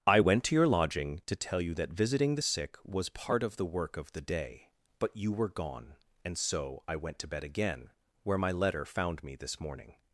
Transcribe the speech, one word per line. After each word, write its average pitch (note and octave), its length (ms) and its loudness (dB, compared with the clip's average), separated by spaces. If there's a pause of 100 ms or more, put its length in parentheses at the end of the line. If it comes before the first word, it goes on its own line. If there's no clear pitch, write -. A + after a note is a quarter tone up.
I G2+ 120 10
went G#2 280 8
to - 100 2
your D#3+ 140 6
lodging D#2 580 2
to - 80 -2
tell - 260 -2
you E2+ 140 -2
that D#2+ 140 -2
visiting C3 480 2
the D3 60 -4
sick - 440 -4
was F#2+ 240 -2
part A#2+ 380 0
of G#2 120 -6
the F#2+ 80 -2
work E2+ 320 -4
of D2+ 140 -8
the D#2 100 -10
day, C#2+ 500 -6 (280)
but A2+ 180 -2
you G#2 140 0
were G#2 180 0
gone, C#2 460 -8 (300)
and F2 120 -6
so C#2 520 -4
I D#2+ 80 -2
went D#2 240 -8
to D#2 80 -10
bed D2+ 160 -6
again, D2 460 -4 (340)
where G2 120 2
my F#2 140 2
letter F2 340 0
found F2 380 -4
me C2+ 140 -10
this - 240 -10
morning. D2+ 340 -10 (180)